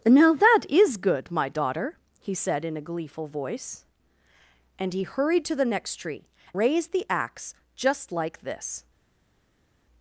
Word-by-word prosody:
'Now, 295 Hz, +8 st, +9 dB
that 435 Hz, +6 st, +7 dB
is 305 Hz, -, +5 dB
good, 180 Hz, -8 st, 0 dB
my 165 Hz, -5 st, -1 dB
daughter,' 150 Hz, -, -3 dB, 0.2 s
he 195 Hz, -, -6 dB
said 165 Hz, -4 st, -2 dB
in 160 Hz, -1 st, -5 dB
a 155 Hz, -, -7 dB
gleeful 160 Hz, -1 st, -8 dB
voice; 145 Hz, -3 st, -8 dB, 0.9 s
and 190 Hz, -1 st, -3 dB
he 190 Hz, +1 st, -2 dB
hurried 300 Hz, -, 0 dB
to 320 Hz, -, -2 dB
the 275 Hz, -1 st, +2 dB
next 205 Hz, -6 st, -3 dB
tree, 155 Hz, -4 st, -9 dB, 0.3 s
raised 315 Hz, -, +1 dB
the 380 Hz, +2 st, 0 dB
axe -, -, -3 dB, 0.2 s
just 270 Hz, -1 st, -1 dB
like 165 Hz, -2 st, -5 dB
this." 65 Hz, -, -8 dB
195 Hz, 150 wpm, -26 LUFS, -, 0.9 s, Now